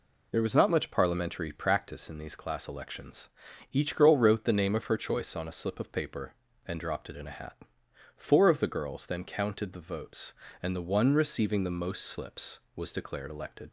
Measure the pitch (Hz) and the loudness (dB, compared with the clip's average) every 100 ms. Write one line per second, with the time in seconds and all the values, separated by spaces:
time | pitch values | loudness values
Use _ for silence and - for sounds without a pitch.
0 | _ _ _ 113 110 117 196 165 - - | _ _ _ 0 4 4 6 4 2 2
1 | 90 87 87 - 80 - 95 98 - 78 | 4 2 -2 -4 -8 -2 2 2 0 -12
2 | - 76 78 - - 78 - 71 65 - | -10 -10 -10 -8 -6 -6 -6 -10 -10 -12
3 | 64 - - _ - - - 135 143 - | -12 -14 -16 _ -20 -20 -4 -2 -2 6
4 | 151 143 110 110 - 104 98 107 - 113 | 6 8 6 6 2 2 2 0 -2 -4
5 | - 120 117 - 92 - 98 - 107 - | -2 -4 -2 -6 -6 -4 -6 -6 -6 -6
6 | 76 - 67 _ _ _ - 85 82 76 | -6 -8 -12 _ _ _ -8 -6 -4 -6
7 | - 71 73 - - _ - _ _ _ | -8 -12 -10 -10 -14 _ -20 _ _ _
8 | - _ - 151 196 143 98 82 71 - | -20 _ 4 6 6 4 0 0 -4 -6
9 | - 87 90 - 104 104 98 90 82 80 | -4 -6 -4 -2 -2 -2 -6 -8 -8 -8
10 | - - - - - - 92 90 87 101 | -8 -8 -10 -12 -20 -8 -4 -4 0 2
11 | 123 147 151 - 107 104 92 87 87 - | 4 4 2 0 0 2 0 -2 -2 -2
12 | - - 67 - - - _ - 85 - | -2 -4 -8 -6 -8 -8 _ -8 -6 -6
13 | - 73 69 76 76 - 73 | -6 -8 -8 -8 -10 -12 -16